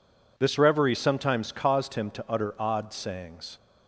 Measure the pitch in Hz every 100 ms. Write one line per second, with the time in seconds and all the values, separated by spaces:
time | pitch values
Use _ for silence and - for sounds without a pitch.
0 | _ _ _ _ 135 - 147 151 139 117
1 | 147 135 143 123 107 - 139 139 - -
2 | 104 - - 113 104 - 107 110 107 -
3 | 110 92 87 85 - - _ _